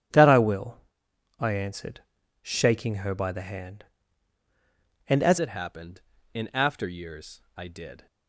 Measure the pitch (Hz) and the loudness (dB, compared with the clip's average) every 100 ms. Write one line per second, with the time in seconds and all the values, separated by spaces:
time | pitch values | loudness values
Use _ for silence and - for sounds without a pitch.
0 | _ 151 147 131 110 95 117 - _ _ | _ 8 10 8 6 0 -6 -16 _ _
1 | _ _ _ _ 113 101 98 - - - | _ _ _ _ -4 -4 -6 -8 -14 -14
2 | _ _ _ _ - - 123 117 117 101 | _ _ _ _ -10 2 2 2 -4 -6
3 | 98 95 95 92 92 95 92 104 - _ | -6 -4 -6 -6 -10 -12 -14 -18 -20 _
4 | _ _ _ _ _ _ _ _ _ _ | _ _ _ _ _ _ _ _ _ _
5 | _ 139 170 180 - 95 87 85 85 87 | _ 2 4 2 0 -6 -10 -12 -18 -20
6 | _ _ _ 113 110 131 139 - 92 87 | _ _ _ -10 -8 -2 -2 -2 -8 -8
7 | 85 78 - - _ - 90 87 80 62 | -12 -14 -18 -20 _ -16 -14 -14 -16 -18
8 | _ _ | _ _